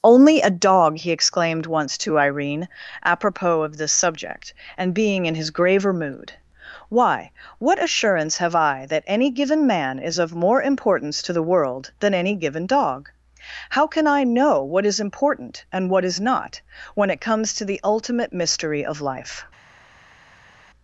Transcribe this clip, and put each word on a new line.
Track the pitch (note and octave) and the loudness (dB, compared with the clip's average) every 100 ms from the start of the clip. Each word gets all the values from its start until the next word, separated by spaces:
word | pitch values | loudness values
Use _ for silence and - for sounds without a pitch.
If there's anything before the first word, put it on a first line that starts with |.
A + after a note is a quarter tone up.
"Only | A3+ B3 C#4+ D#4 | 8 10 10 8
a | G3+ | 2
dog!" | F3 G3+ F#3+ D#3+ D#3 | 2 4 6 4 2
he | E3+ | -4
exclaimed | D#3+ - - E3 D#3+ D#3+ | -2 0 0 0 -2 -2
once | D#3+ C#3+ - | -2 -2 -6
to | - D#3 | 0 2
Irene, | C#3+ C#3+ C#3+ D3 F3+ - - - | 2 0 -4 -6 -8 -12 -20 -6
apropos | - F3 G#3 - F3+ E3 | -2 0 -2 -2 0 0
of | D#3 D#3 | -2 -4
this | D#3 | -2
subject, | - F3+ D#3+ E2+ - - - - | 0 0 -2 -14 -14 -18 -20 -20
and | - F#3 | -6 -4
being | F3+ G#3+ F#3+ E3+ | 0 0 0 -2
in | |
his | D#3+ D#3 | -4 -6
graver | D#3 F3+ G3 G3 | 0 2 2 0
mood. | F3+ D3 B2+ - - _ _ - - - | -2 -6 -10 -18 -20 _ _ -20 -20 -2
"Why, | A3+ A3+ B2+ E2 _ - - | 2 2 0 -6 _ -20 -4
what | B3 F#4+ | 0 0
assurance | E4+ - A3 F3 D#3 - | 0 0 0 0 -2 -2
have | F3 | 0
I | E3+ D3+ C3+ C3+ | 2 2 0 -4
that | D#3 | -4
any | - G#3 C4+ | -2 0 0
given | B3 C#4 D#4 C#4 | 0 -2 2 2
man | F#3 C3+ C3 | 2 -2 -4
is | E3 E3 | -6 -4
of | E3 | -4
more | E3+ F3+ B3+ | 0 2 2
importance | C#4 C4+ A3 E3 D3 - | 0 -2 0 0 -2 -8
to | - | -4
the | E3+ | -4
world | D#3+ F#3 C#3 B2+ C3 _ | 0 0 0 -6 -14 _
than | G#3 | -2
any | F#3 F#3 | 0 -2
given | G3+ D#3 D3+ | -4 -4 -6
dog? | F3+ C#4 F#3 C3+ C#3+ _ _ _ - - - | -2 0 0 -4 -12 _ _ _ -20 -18 -4
How | C4 | 0
can | D#4 D#4+ D4+ | 0 2 2
I | C#4+ | 2
know | B3+ A#3+ C#4+ E3 | 2 2 2 2
what | C3+ F3+ G#3 | 0 0 0
is | G3+ | -2
important | G#3 - C#4+ - B2 - - | -6 -2 -2 -2 -10 -18 -10
and | F#3 F#3 | -4 0
what | F#3+ | 0
is | F3+ F3+ | 0 -2
not, | A3 B3+ - - _ - - | -2 -2 -4 -16 _ -20 -10
when | - G3+ | -2 -2
it | D#3+ | -2
comes | - A3 G#3+ | -2 -2 -2
to | - | -6
the | G3+ G3 | -6 -4
ultimate | G3 A3 A3 A#3+ A#3 | -2 -2 -2 -6 -4
mystery | F3+ E3 - D#3+ D3+ | -4 -4 -4 -4 -4
of | C#3+ D3+ | -6 -6
life? | C#3+ B2+ - - - - _ - - - - - _ - - - - _ | -6 -8 -12 -18 -20 -20 _ -20 -20 -20 -20 -20 _ -20 -20 -20 -20 _